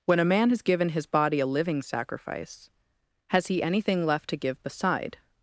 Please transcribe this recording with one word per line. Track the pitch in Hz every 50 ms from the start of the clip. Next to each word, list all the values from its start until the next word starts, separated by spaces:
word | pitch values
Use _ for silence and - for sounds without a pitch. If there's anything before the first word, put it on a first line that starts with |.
| _
"When | - 175 170
a | 170
man | 175 185 208 226
has | 240 247 220
given | - - 180 170 175 170
his | 156 160 143
body | _ - 151 151 151 151 143
a | 135
living | 131 135 147 165 175 156 143
sacrifice, | 131 - - 117 117 - - - - - - 73 - - - - - _ _ _ _ _ _ _ _ _ _ _ _ _
has | - 185 180
he | - 190 170
anything | 151 160 180 214 208 - 190 180 170
left | 156 147 156 - -
to | 175
give | 147 - 131 135 _
beside?" | _ 139 - - - 190 165 - - - - - _ _ _ _